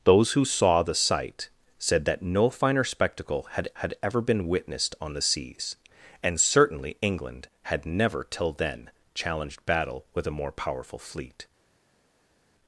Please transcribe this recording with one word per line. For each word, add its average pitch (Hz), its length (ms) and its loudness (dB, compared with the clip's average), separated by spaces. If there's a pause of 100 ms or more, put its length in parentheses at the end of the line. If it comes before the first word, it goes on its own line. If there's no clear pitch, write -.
Those 101 280 8
who 139 140 4
saw 87 360 4
the 82 140 -2
sight - 560 -2 (260)
said 78 280 0
that 80 180 -2
no 98 260 2
finer 135 340 0
spectacle - 680 -2
had - 260 -4
had - 260 -4
ever 107 180 0
been 107 280 0
witnessed - 520 -2
on 76 120 -8
the 71 80 -6
seas, - 560 -4 (440)
and 87 200 -2
certainly 76 600 4
England 65 460 -4 (160)
had 78 240 -4
never 87 420 0
till 85 220 -2
then 73 400 -6 (240)
challenged 78 520 -6
battle 73 380 -2 (100)
with 87 120 -2
a 78 60 -2
more 71 200 -4
powerful - 460 -6
fleet. - 480 -12 (1200)